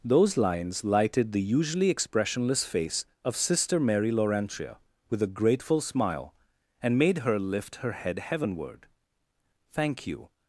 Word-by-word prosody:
Those 190 - +5
lines 90 +1 -1
lighted 105 +3 +2
the 100 -1 0
usually 160 - +2
expressionless 125 - 0
face 80 -1 -2 0.2
of - - -2
Sister 175 0 +3
Mary 110 -3 +2
Laurentia 105 -2 -2 0.3
with 110 -2 -3
a 105 - +2
grateful 115 - +1
smile - - -2 0.5
and 120 0 +2
made 170 +7 +4
her 105 - +1
lift 100 +1 -5
her - - -2
head - - -5
heavenward: - - -5 0.9
"Thank 150 -4 -2
you. - - -9
115 Hz, 135 wpm, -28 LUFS, 105-150 Hz, 0.9 s, Those